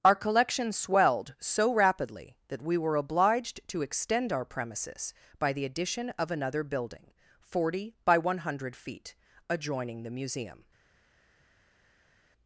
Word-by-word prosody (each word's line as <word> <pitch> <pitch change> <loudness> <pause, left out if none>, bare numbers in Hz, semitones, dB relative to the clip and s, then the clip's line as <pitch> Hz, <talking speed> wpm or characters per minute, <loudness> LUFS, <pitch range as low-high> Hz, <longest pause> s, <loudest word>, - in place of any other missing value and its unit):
Our 190 +1 +10
collection 230 +3 +2
swelled 190 -8 +3
so 215 - +2
rapidly 185 - +2
that 135 +1 -9
we 170 +2 0
were 160 -2 +1
obliged 185 - +2
to 170 -6 -3
extend 230 - 0
our 130 -2 -1
premises 115 -3 -6 0.2
by 145 -2 +1
the 140 0 -4
addition 180 - -3
of 165 -5 -3
another 150 -1 -2
building, 140 -5 -7 0.3
forty 185 +6 -3
by 175 -1 +7
one 180 +2 0
hundred 140 -6 -6
feet, - - -12 0.3
adjoining 135 -8 -4
the 115 - -10
Museum. 125 -3 -7
165 Hz, 130 wpm, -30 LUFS, 135-195 Hz, 0.3 s, Our